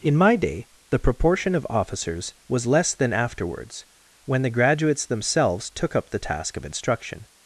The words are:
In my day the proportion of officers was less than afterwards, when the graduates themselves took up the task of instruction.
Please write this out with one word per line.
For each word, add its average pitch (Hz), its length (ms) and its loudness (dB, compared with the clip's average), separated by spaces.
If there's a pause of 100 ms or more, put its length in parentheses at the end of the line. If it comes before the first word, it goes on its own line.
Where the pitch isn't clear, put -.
In 147 140 2
my 196 200 6
day 95 300 -2 (240)
the 131 80 2
proportion 170 560 2
of 156 160 -2
officers 87 640 -4 (140)
was 123 180 -2
less 147 300 2
than 123 180 0
afterwards, - 720 -6 (400)
when 131 160 0
the 131 80 0
graduates 143 560 2
themselves 110 640 0
took - 260 -4
up - 140 -2
the - 160 -6
task - 320 -6
of 64 80 -10
instruction. - 600 -6 (180)